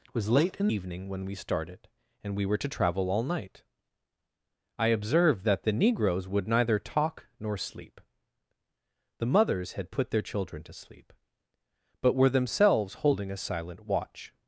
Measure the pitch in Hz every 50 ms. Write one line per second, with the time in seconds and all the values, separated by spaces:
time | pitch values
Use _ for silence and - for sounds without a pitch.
0 | _ - _ 120 98 107 117 139 165 185 - - 196 - 117 101 90 92 87 90
1 | 95 98 98 95 95 95 98 - - - 95 80 80 - - - - _ _ _
2 | _ _ _ _ - 101 98 101 101 95 104 101 - 139 - - 101 87 87 98
3 | 95 92 95 107 120 143 175 156 101 - _ - _ _ _ _ _ _ _ _
4 | _ _ _ _ _ _ _ _ _ _ _ _ _ _ _ - 113 113 117 107
5 | 104 104 131 170 175 165 120 98 95 107 98 - _ 110 104 113 175 240 240 151
6 | 110 95 87 95 90 95 98 101 90 104 117 117 120 113 110 101 _ - - 151
7 | 151 160 - - - _ _ _ 110 107 104 98 - - - 95 87 - _ -
8 | _ _ _ _ _ _ _ _ _ _ _ _ _ _ _ _ _ _ _ _
9 | _ _ _ _ 117 120 147 202 220 165 107 92 90 - - - 90 - - -
10 | 131 - - 110 - - - 104 95 - - 78 80 - - - - _ - -
11 | - _ - _ _ _ _ _ _ _ _ _ _ _ _ _ _ _ _ _
12 | - - - 131 131 131 120 131 127 123 - - 202 202 147 113 104 95 - -
13 | - 147 139 95 101 95 98 95 - - 95 85 82 85 85 - 107 107 92 87
14 | 92 - _ - - - _ _ _